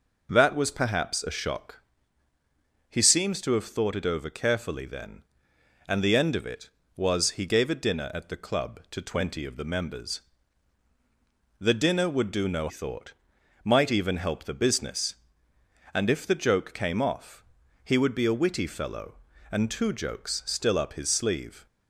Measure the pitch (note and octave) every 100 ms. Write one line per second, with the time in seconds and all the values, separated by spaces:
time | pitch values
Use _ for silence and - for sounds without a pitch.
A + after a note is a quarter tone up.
0 | _ _ - G2+ C#3 C#3+ C#3 - A#2+ F#2+
1 | - - - - - C2 - - _ _
2 | _ _ _ _ _ _ _ _ _ B2
3 | - D#3+ F#3+ F#3 - A#2 - - G#2+ G2
4 | F2+ E2 - - A#2 A#2 - C#2 C2 C2
5 | - G#1 _ _ _ _ _ _ - G2
6 | G2 A2+ D#3+ G#2 A#1+ A#1+ - _ _ -
7 | F#2 F2+ E2+ - F#2 A2 B2+ D#3 A2+ E2
8 | C#2+ E2+ - E2 - F#2+ A#1+ - - -
9 | - E2+ F2+ D#2+ C#2 B1+ D2+ F2+ E2 B1+
10 | A#1+ - _ _ _ _ _ _ _ _
11 | _ _ _ _ _ _ G2+ A2+ D#3 F3+
12 | F3+ C#3 G#2+ G#2 G2 E2+ D#2 - C#2 A#1+
13 | - _ _ _ _ _ G#2 B2 C#3+ A2
14 | F#2 F2+ F2+ D2+ - C#2+ B2+ - C2+ -
15 | - - _ _ _ _ _ _ - F#2+
16 | G2+ D3+ - F#3 C3 F#2+ - - F2+ F#2
17 | C3 - - - _ _ _ _ - B2+
18 | C3+ A#2+ A#2 A#2 F3 F3+ E2+ - C#2 A1
19 | G1+ - _ - - G#2 A2 - A3+ C#3+
20 | C#2 A#1 - - - - A#2+ F2+ C#2+ -
21 | C#2+ - A2+ D#2+ A#1 - - _